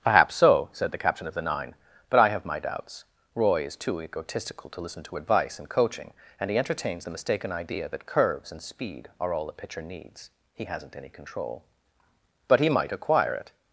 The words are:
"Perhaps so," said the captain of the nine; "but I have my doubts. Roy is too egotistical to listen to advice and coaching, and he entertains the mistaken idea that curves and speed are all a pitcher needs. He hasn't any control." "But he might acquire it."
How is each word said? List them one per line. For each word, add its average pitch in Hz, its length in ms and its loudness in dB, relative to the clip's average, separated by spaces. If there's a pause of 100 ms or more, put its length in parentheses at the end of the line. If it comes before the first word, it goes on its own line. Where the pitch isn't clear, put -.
"Perhaps 101 300 8
so," 90 380 6
said - 200 -4
the - 60 -8
captain 87 300 -2
of 80 80 -8
the 82 80 -4
nine; 71 320 -4 (340)
"but 127 100 6
I 107 100 8
have 104 140 -4
my 78 160 -6
doubts. - 460 -10 (300)
Roy 98 280 2
is 73 120 -8
too 87 260 -4
egotistical - 720 -10
to - 100 -10
listen 82 220 -10
to - 120 -12
advice 78 440 0
and 76 100 -14
coaching, - 420 -2 (280)
and 98 100 -4
he 104 80 0
entertains 107 480 -4
the 85 80 -10
mistaken 98 400 -4
idea 85 380 -6
that - 180 -10
curves 95 460 0
and 80 100 -12
speed 82 560 -12
are 90 140 -2
all 78 160 -4
a - 40 -12
pitcher - 300 -12
needs. - 480 -14 (240)
He 107 120 -8
hasn't 76 280 -10
any 67 140 -14
control." 69 560 -10 (800)
"But 131 140 8
he 156 80 4
might 90 240 2
acquire 92 420 2
it." - 160 -10 (220)